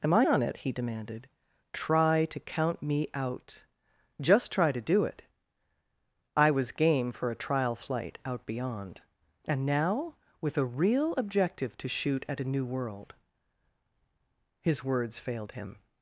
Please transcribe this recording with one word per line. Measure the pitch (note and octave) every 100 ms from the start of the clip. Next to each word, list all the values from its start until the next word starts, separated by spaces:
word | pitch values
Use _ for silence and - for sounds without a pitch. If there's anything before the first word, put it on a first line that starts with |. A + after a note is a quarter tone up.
"Am | D#3
I | F3+ C#4
on | F#3+
it?" | B2 -
he | C3+
demanded. | B2+ A#2+ A2 A2 A2 - _ _ _ _
"Try | - - D#3+ D#3+ D#3+ D#3+
to | -
count | - - D#3+ F3
me | D3 D3 D3+
out | C#3 C3 B2+ - - _ _ _ _ _ -
just | C#3 G#3+ -
try | - D#3+
to | B2+
do | A2+ G3+
it! | D3+ - _ _ _ _ _ _ _ _ _ _ _ -
I | D3+
was | C#3 B2
game | - D#3+ C#3+ B2
for | - B2
a | A2+
trial | - C#3 B2+ A#2+
flight | - B2+ F2+ - C3
out | B2 -
beyond. | A#2 B2+ A2 F#2+ E2+ _ _ _ _ -
And | C3+
now, | C3+ C#3+ E3 A3+ E4 - _ _
with | D#3 D3
a | B2+
real | B2 F#3 B3+ D#4 E4
objective | G#3 G3 F3+ - B2 -
to | B2+
shoot | - D3 C3+ -
at | C#3
a |
new | C3 C3+ B2+
world" | C3 A#2+ G2+ - - _ _ _ _ _ _ _ _ _ _ _ _ _ _
His | E3+ D3
words | C3 B2+ A#2 -
failed | - A#2 G#2+
him. | - G2+ G2 _ _